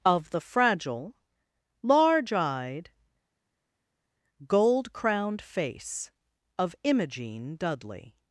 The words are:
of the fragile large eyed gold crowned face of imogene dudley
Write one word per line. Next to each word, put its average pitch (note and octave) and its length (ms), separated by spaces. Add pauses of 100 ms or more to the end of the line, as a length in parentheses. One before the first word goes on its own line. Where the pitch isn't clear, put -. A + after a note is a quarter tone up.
of F3 260
the E3 100
fragile F#3+ 720 (680)
large D4+ 520
eyed C#3 560 (1600)
gold A#3 460
crowned G#3 480
face - 720 (480)
of F3+ 240
imogene C3 720
dudley A#2 640 (140)